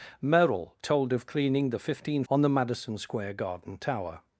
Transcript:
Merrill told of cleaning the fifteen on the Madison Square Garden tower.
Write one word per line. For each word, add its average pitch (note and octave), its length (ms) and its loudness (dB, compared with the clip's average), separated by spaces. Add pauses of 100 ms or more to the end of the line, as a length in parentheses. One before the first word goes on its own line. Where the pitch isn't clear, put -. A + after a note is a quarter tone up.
(200)
Merrill C#3 600 2
told C#3 320 2
of A#2+ 120 -2
cleaning C#3 440 0
the A2+ 100 -2
fifteen D3 500 -2
on C#3 120 4
the D3 80 6
Madison A#2+ 480 -2
Square G2+ 380 -6
Garden F#2+ 420 -8
tower. F#2 440 -6 (200)